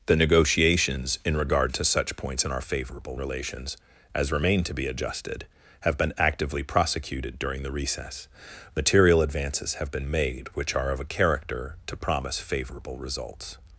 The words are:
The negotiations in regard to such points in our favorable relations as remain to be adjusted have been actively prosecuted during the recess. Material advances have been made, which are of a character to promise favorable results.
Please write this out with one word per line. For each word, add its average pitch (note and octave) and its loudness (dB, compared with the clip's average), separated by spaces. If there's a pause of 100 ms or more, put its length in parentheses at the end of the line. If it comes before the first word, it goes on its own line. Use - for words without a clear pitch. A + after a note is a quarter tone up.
The E2+ 8
negotiations D#2+ 4
in D#2 0
regard C#2 2
to - -2
such - 0
points C2+ -4
in C#2+ -2
our C2 -2
favorable B1+ -6
relations C2 -6 (380)
as C#2+ 0
remain F2 4
to C#2 -4
be C2 -2
adjusted - -6 (360)
have D#2+ 2
been D#2+ 0
actively C#2+ 0
prosecuted - -2
during C2+ -4
the C#2 -6
recess. C#2 -6 (480)
Material E2+ 8
advances D2 -2
have - -6
been C#2 -4
made, C#2 -2
which C#2+ -4
are C2+ 0
of C2+ -2
a D2 -6
character C#2+ 0 (100)
to - -8
promise C2+ -2
favorable B1+ -6
results. - -10 (200)